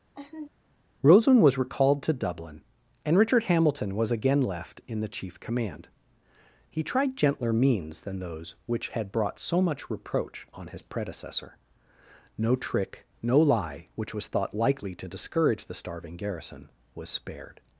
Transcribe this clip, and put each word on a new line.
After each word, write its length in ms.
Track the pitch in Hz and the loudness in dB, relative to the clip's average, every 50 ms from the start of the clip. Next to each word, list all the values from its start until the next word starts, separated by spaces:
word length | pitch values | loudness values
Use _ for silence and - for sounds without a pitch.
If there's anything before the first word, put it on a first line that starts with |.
| _ _ _ - 285 - - 320 294 - _ _ _ _ _ _ _ _ _ _ - | _ _ _ -18 -16 -14 -12 -12 -12 -14 _ _ _ _ _ _ _ _ _ _ 8
Rosen 380 | 139 175 226 220 262 262 240 | 8 8 8 8 8 6 8
was 160 | 180 143 127 | 8 6 4
recalled 460 | 131 123 - - - 135 135 143 143 - | 2 -4 -4 0 2 2 2 2 2 0
to 100 | - 151 | -2 -2
Dublin; 480 | 123 - 90 85 82 82 80 76 78 _ _ _ _ _ _ _ _ _ | 0 -2 -4 -4 -6 -10 -12 -14 -16 _ _ _ _ _ _ _ _ _
and 100 | 151 160 | 2 4
Richard 280 | 185 220 220 262 233 - | 4 4 4 4 2 4
Hamilton 500 | - 175 165 165 156 - - 117 98 95 | 4 2 4 4 2 2 0 -4 -4 0
was 160 | 104 113 107 | 0 0 0
again 320 | 120 110 107 127 139 143 131 | 0 2 2 2 4 4 2
left 400 | 104 90 85 - - - - _ | 0 -2 -6 -8 -12 -16 -20 _
in 140 | - 113 107 | -8 -6 -4
the 80 | 107 104 | -4 -6
chief 300 | - - - 90 - - | -6 -8 -10 -10 -12 -12
command. 500 | - - 117 123 117 98 78 73 - _ _ _ _ _ _ _ _ _ _ _ _ _ _ _ _ _ | -8 -4 -4 -2 -2 -4 -6 -12 -18 _ _ _ _ _ _ _ _ _ _ _ _ _ _ _ _ _
He 140 | _ 160 156 | _ -6 -6
tried 340 | - - 254 285 269 262 | -2 0 0 0 0 0
gentler 360 | - - 139 143 - 120 117 113 | 2 2 2 2 0 -2 0 2
means 500 | 113 127 139 123 98 78 78 82 - - | 4 4 4 2 2 -2 -6 -8 -8 -6
than 160 | 98 95 92 | -6 -6 -6
those 360 | 90 87 82 80 82 - - _ _ | -6 -6 -6 -6 -8 -8 -10 _ _
which 220 | - 120 113 - - | -4 -4 -4 -4 -6
had 220 | - 113 107 101 | -6 -6 -6 -2
brought 280 | - 117 107 98 - | -2 -2 -2 -2 -2
so 240 | - - - 170 180 | -4 -2 0 2 2
much 280 | 190 175 147 - - - | 2 2 0 -4 -6 -8
reproach 560 | 113 98 _ - - 127 90 - - - - _ | -8 -8 _ -2 -2 -2 -2 -2 -10 -18 -20 _
on 140 | - - 90 | -14 -12 -12
his 160 | - - 90 | -10 -10 -12
predecessor. 760 | - _ - 117 107 98 85 - - 69 - - - 78 - _ _ _ _ _ _ _ _ _ _ - - - _ _ _ | -12 _ -6 -6 -6 -2 -4 -4 -4 -4 -6 -8 -8 -10 -20 _ _ _ _ _ _ _ _ _ _ -20 -20 -20 _ _ _
No 200 | - 110 113 127 | -2 2 2 2
trick, 500 | 127 - - - 110 95 - - - _ _ _ _ | 0 0 -2 0 -2 -2 -2 -8 -20 _ _ _ _
no 160 | - 117 123 147 | -2 4 4 6
lie, 480 | 160 151 123 107 87 78 73 78 - _ _ | 6 6 4 2 0 -4 -8 -12 -16 _ _
which 180 | - 107 - | -6 -6 -6
was 140 | - 107 - | -4 -6 -6
thought 260 | - - 104 98 - | -2 -2 -2 -2 -2
likely 400 | - 104 113 127 139 - - 98 90 | -2 0 0 0 0 0 -4 -8 -8
to 100 | - - | -8 -10
discourage 600 | 90 - 90 - - - 165 165 139 113 - - | -6 -4 -4 -4 -2 0 2 2 2 2 0 -4
the 80 | - 90 | -8 -8
starving 420 | - - - 85 85 80 80 85 | -8 -6 -8 -8 -8 -10 -12 -10
garrison 520 | 87 101 104 92 78 73 - - 69 73 73 _ _ _ _ _ | -6 -6 -6 -6 -6 -8 -8 -10 -10 -16 -20 _ _ _ _ _
was 120 | 82 80 | -6 -4
spared. 540 | - - - _ - 80 71 67 - - - _ _ _ | -4 -4 -4 _ -8 -12 -10 -14 -16 -18 -20 _ _ _